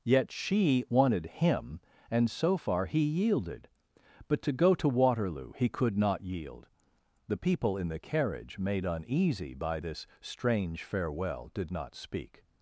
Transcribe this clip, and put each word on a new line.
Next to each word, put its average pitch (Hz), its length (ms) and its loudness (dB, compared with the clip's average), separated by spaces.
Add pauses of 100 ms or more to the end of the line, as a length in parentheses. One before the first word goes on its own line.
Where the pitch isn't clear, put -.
Yet 127 280 4
she 156 580 2
wanted 120 360 4
him, 127 540 0 (300)
and 117 220 2
so 180 260 0
far 92 280 0
he 151 180 0
yielded. 151 640 0 (600)
But 147 160 0
to 147 80 2
go 170 240 4
to - 120 0
Waterloo 107 680 2
he 120 140 2
could 113 280 0
not 101 260 2
yield. 73 440 -8 (600)
The 104 100 -2
people 113 400 0
in 87 120 -2
the 80 100 -6
carriage, 113 580 -4
made 95 280 -2
uneasy 87 680 -2
by 80 260 -4
this 80 280 -8 (160)
strange 98 600 -2
farewell, 80 720 -4
did 87 160 -4
not 82 240 -6
speak. - 500 -10 (180)